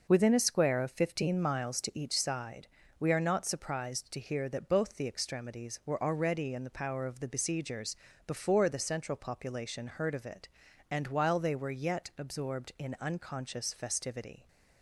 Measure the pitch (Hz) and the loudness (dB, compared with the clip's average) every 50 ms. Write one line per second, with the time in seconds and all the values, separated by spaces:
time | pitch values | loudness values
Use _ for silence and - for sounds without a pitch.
0 | _ - 185 180 208 220 233 247 - - - 185 160 143 127 127 127 131 - - | _ 6 8 8 10 8 8 6 4 4 4 6 6 6 6 2 0 -2 2 2
1 | 170 - - - 165 170 180 180 175 151 139 131 123 120 127 - - - _ 151 | 2 2 2 -2 0 2 2 2 2 2 0 0 -2 -2 -4 -4 -4 -4 _ -6
2 | 147 123 - - - 143 135 127 117 113 120 - - _ _ _ - - _ _ | -6 -2 0 0 0 0 -2 -4 -6 -8 -10 -14 -18 _ _ _ -20 -20 _ _
3 | 156 160 160 160 165 170 185 196 - - - - - - 143 127 123 123 127 - | 2 4 4 4 4 4 2 2 0 -2 -4 -4 -4 -4 -4 -4 -4 -4 -6 -6
4 | - - - 143 120 - 147 143 135 135 135 131 - _ 180 196 214 - - - | -8 -6 -12 -12 -6 -4 -2 -2 -2 -2 -4 -6 0 _ 4 4 4 2 -4 -6
5 | 143 120 - - - - 135 123 120 120 117 117 117 117 - - _ 147 147 - | -6 -4 -4 -6 -6 -4 -6 -8 -8 -8 -10 -10 -10 -10 -12 -10 _ -4 -2 0
6 | - 151 160 151 165 165 170 165 151 135 127 123 131 127 - - 139 135 131 131 | 2 0 2 2 2 0 2 0 -2 -2 -2 -4 -6 -8 -6 -6 -4 -2 -2 -2
7 | 131 131 123 127 143 123 143 131 - - 165 165 151 - 123 110 107 - - - | -2 -4 -4 -6 -8 -4 -2 -2 -2 0 -2 -2 -2 -4 -6 -6 -6 -8 -10 -10
8 | - - - _ _ - 151 - - - 190 214 202 170 - 131 - - 160 160 | -14 -20 -20 _ _ -8 -8 -4 2 4 6 6 6 4 2 -2 -2 -2 -2 -4
9 | - - 143 - - 127 123 - - 131 123 123 117 - - - 117 120 - - | -2 -4 -6 -6 -4 -8 -6 -6 -6 -6 -6 -6 -6 -6 -8 -8 -8 -10 -6 -4
10 | 160 160 147 131 120 120 - - - - _ - - - - - - _ 147 147 | -2 -2 -2 -4 -6 -8 -12 -12 -16 -20 _ -20 -20 -20 -20 -20 -8 _ -4 -2
11 | 143 127 135 151 151 165 170 175 165 160 147 131 135 135 135 131 143 165 180 - | -2 0 2 2 4 4 4 4 2 0 0 0 -2 -4 -4 -2 -2 -2 -2 -2
12 | _ - _ - 147 131 - 156 143 131 135 131 127 - - - 143 131 127 - | _ -8 _ -10 -10 -8 -6 -4 -4 -2 -4 -4 -6 -8 -10 -8 -6 -6 -6 -4
13 | 127 151 170 175 - - 143 131 131 - - 123 - - - - - 120 - - | -4 -4 -4 -4 -6 -6 -6 -6 -6 -6 -6 -6 -6 -6 -6 -6 -6 -4 -4 -4
14 | - 131 120 123 - - - - - _ _ _ _ _ _ _ | -4 -4 -6 -6 -10 -10 -14 -18 -20 _ _ _ _ _ _ _